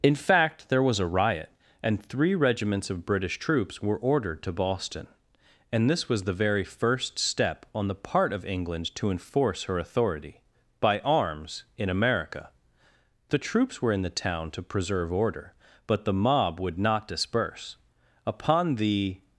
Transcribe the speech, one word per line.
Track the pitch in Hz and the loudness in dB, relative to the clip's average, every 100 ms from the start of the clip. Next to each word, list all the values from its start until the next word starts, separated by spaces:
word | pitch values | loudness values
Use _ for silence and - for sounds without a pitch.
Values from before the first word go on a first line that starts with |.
In | 143 | 4
fact, | 147 - 185 160 - - | 4 4 6 6 0 0
there | 131 | 4
was | 131 104 | 4 2
a | |
riot, | 87 92 107 85 - _ _ _ | 2 4 2 0 -8 _ _ _
and | 113 104 | -2 -2
three | - 123 165 | -4 0 2
regiments | 190 135 117 104 98 - | 4 2 2 0 -2 -2
of | 92 | -6
British | - 98 92 - | 0 0 0 -4
troops | - 151 92 - | 0 0 0 -4
were | 104 104 | -2 -2
ordered | 123 147 101 80 | 0 0 -2 -6
to | - | -8
Boston. | 87 92 95 - - - _ _ _ _ _ _ | -2 -2 -2 -6 -10 -12 _ _ _ _ _ _
And | 117 117 | 0 2
this | 165 - | 0 -2
was | 113 | -2
the | 95 | -2
very | 90 107 101 | 0 0 0
first | 92 - 117 127 - - | -4 -2 0 0 -4 -4
step | - - 104 78 - | -4 0 0 -2 -8
on | 113 101 | -4 -2
the | |
part | 95 - 180 175 | -4 -2 0 0
of | 101 | -2
England | 87 92 87 85 82 | -4 -4 -2 -4 -6
to | - 107 | -4 -2
enforce | 90 - 139 123 90 | -2 -2 0 0 -2
her | - 90 | -4 -4
authority, | 82 - 113 78 76 - _ _ _ _ | -2 0 0 -2 -10 -20 _ _ _ _
by | 110 104 | 0 2
arms, | 135 156 92 76 82 - - - | 2 2 0 -4 -10 -14 -16 -6
in | 98 | -2
America. | 92 120 107 78 76 - _ _ _ _ _ _ _ _ | 2 2 0 -2 -12 -14 _ _ _ _ _ _ _ _
The | 147 | -4
troops | - 226 254 - | 0 0 0 0
were | 120 | 0
in | 101 | 0
the | 92 | -2
town | - 98 85 80 | -4 -4 -4 -6
to | - | -8
preserve | 90 104 92 95 85 | -6 -4 -2 -2 -2
order, | 90 110 78 - _ - _ - | 0 -2 -4 -14 _ -20 _ -2
but | 104 | 0
the | - | 2
mob | 95 113 139 92 82 | 2 4 4 2 0
would | 92 82 | -4 0
not | 107 107 - | 0 0 -2
disperse. | 82 - 117 90 - - - _ _ _ _ - | -6 -2 -2 -2 -6 -16 -16 _ _ _ _ -8
Upon | - - 165 175 120 | -4 0 2 2 2
the | 107 101 98 92 _ | 2 2 0 -4 _